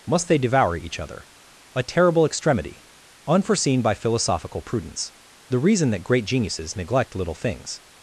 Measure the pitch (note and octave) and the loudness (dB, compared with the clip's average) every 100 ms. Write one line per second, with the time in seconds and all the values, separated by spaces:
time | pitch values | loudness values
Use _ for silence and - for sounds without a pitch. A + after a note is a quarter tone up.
0 | - E3+ - D#3 B2+ C3+ G#2 E2+ E2 - | 0 -2 2 2 4 4 2 0 -8 -10
1 | D#2+ - - - - - - C3 - - | -10 -14 -18 -20 -20 -20 -8 -6 -2 2
2 | F3 E3 D3+ - D#3+ A#2 D2 - - - | 4 4 2 2 0 0 -2 -14 -20 -20
3 | - - - F3+ F#3+ G#3 D3 C3 A2+ G2+ | -20 -14 0 2 2 0 2 2 2 0
4 | A#2 A2+ - F2 - - - A#2 E2 - | 0 0 0 -2 -4 -10 -4 -6 -4 -10
5 | - - - - - B2+ D#3+ G#3+ C#3+ G2 | -12 -14 -20 -20 -4 0 2 4 2 0
6 | F#2 B2+ G#2 C3 F#2 - D#2+ - E2 B2+ | 0 0 2 -2 -2 -4 -8 -8 -2 -2
7 | A#2 F#2+ E2+ D2+ B2 C#2 - - - - | -2 -4 -6 -4 -6 -6 -12 -14 -18 -20